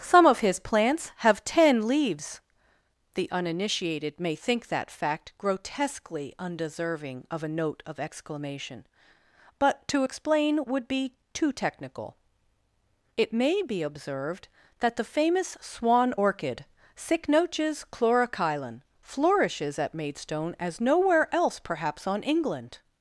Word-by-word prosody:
Some 355 Hz, -2 st, +10 dB
of 275 Hz, -6 st, +8 dB
his 185 Hz, -4 st, +2 dB
plants 230 Hz, -, +2 dB
have 220 Hz, -2 st, +4 dB
ten 285 Hz, -10 st, +6 dB
leaves! 245 Hz, -, 0 dB, 0.7 s
the 185 Hz, -, -3 dB
uninitiated 170 Hz, -4 st, -2 dB
may 170 Hz, -3 st, -2 dB
think 235 Hz, +9 st, -1 dB
that -, -, -3 dB
fact 150 Hz, +1 st, -4 dB
grotesquely 195 Hz, -, -4 dB
undeserving 165 Hz, -6 st, -6 dB
of 165 Hz, -1 st, -6 dB
a 155 Hz, -1 st, -5 dB
note 160 Hz, -2 st, -3 dB
of 155 Hz, -1 st, -12 dB
exclamation, 145 Hz, -3 st, -9 dB, 0.7 s
but 280 Hz, -1 st, +2 dB
to 280 Hz, -1 st, +2 dB
explain 300 Hz, +3 st, +1 dB
would 265 Hz, -1 st, -3 dB
be 265 Hz, -1 st, -3 dB, 0.2 s
too 315 Hz, -3 st, +1 dB
technical. -, -, -6 dB, 1.0 s
It 450 Hz, -, +2 dB
may 280 Hz, -, +3 dB
be 215 Hz, -, -4 dB
observed 145 Hz, +2 st, -6 dB, 0.3 s
that 235 Hz, -1 st, +1 dB
the 235 Hz, -, -2 dB
famous 325 Hz, +9 st, +1 dB
Swan 245 Hz, +2 st, +3 dB
orchid, 200 Hz, -1 st, -1 dB, 0.3 s
Cycnoches 310 Hz, -1 st, +1 dB
chlorochilon, 170 Hz, -, +1 dB, 0.2 s
flourishes 275 Hz, -, +1 dB
at -, -, -2 dB
Maidstone 155 Hz, +2 st, -6 dB
as 175 Hz, -2 st, -5 dB
nowhere 315 Hz, +5 st, +4 dB
else 320 Hz, -8 st, +2 dB
perhaps 165 Hz, 0 st, -5 dB
on 200 Hz, +2 st, -1 dB
England. 245 Hz, -, -2 dB
210 Hz, 125 wpm, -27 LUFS, -, 1.0 s, Some